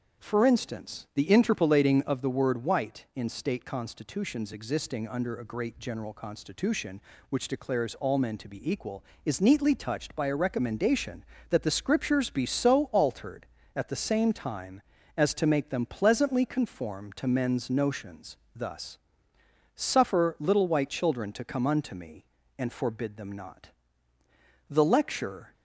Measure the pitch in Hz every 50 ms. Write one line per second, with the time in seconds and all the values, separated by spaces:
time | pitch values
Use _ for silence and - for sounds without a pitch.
0 | _ _ _ _ - - - 208 226 269 247 - - - - 90 - - - -
1 | - _ _ 139 147 160 196 233 226 - 220 - 175 151 151 147 139 139 135 135
2 | 135 - 143 127 135 135 127 135 135 131 127 120 120 156 190 151 113 98 _ -
3 | - _ _ 131 120 113 - - - 143 127 123 _ - - 131 117 110 - -
4 | 107 - - 202 202 - - 120 110 101 104 104 110 110 139 156 - - 139 113
5 | 110 107 117 123 123 120 117 107 120 107 - 120 120 117 113 - - 127 113 113
6 | 110 107 107 - - 107 104 - - - 95 - - 220 220 - - 101 95 98
7 | _ - - - _ _ - 131 - - 135 - - - 131 120 117 110 - -
8 | - 135 139 139 131 113 107 101 - 101 101 98 - 147 208 - - 107 98 98
9 | _ - - _ _ 147 139 - 180 233 294 285 294 294 285 - - 131 110 98
10 | - - - - 143 139 139 143 175 185 - - 123 117 110 110 170 240 285 -
11 | - - 87 - - _ - - - - 170 165 - 156 - - - - 285 -
12 | - - 294 285 247 - - 139 123 - - - - 240 254 285 294 - - 202
13 | 156 131 - - - 95 87 - - _ _ _ _ _ _ 143 127 - 143 -
14 | - - 220 220 226 226 214 - - 135 110 95 92 92 92 101 _ _ _ _
15 | _ _ _ - 151 147 - - 165 151 151 147 135 _ - 120 120 _ - -
16 | 190 208 233 226 285 269 269 247 254 _ - 254 247 - - - 127 107 98 98
17 | 104 104 101 - - 127 123 131 127 127 127 123 120 - 127 139 143 143 139 -
18 | - 95 82 78 - - - _ _ _ _ 113 117 95 80 - - - - _
19 | _ _ _ _ _ _ _ _ _ _ _ _ _ _ _ - - - - 262
20 | 247 - - 175 170 165 - _ 151 160 202 208 190 175 165 147 139 - - -
21 | 180 170 143 123 110 101 101 - 120 - - 127 120 139 151 151 - - 104 90
22 | 85 82 80 90 _ _ _ _ _ _ _ - 127 117 - - 143 120 110 110
23 | 123 107 104 104 104 98 101 101 95 87 - _ - - _ _ _ _ _ _
24 | _ _ _ _ _ _ _ _ _ _ _ _ _ _ 139 151 151 156 214 302
25 | 285 - - - 127 98 98 87 - - _ _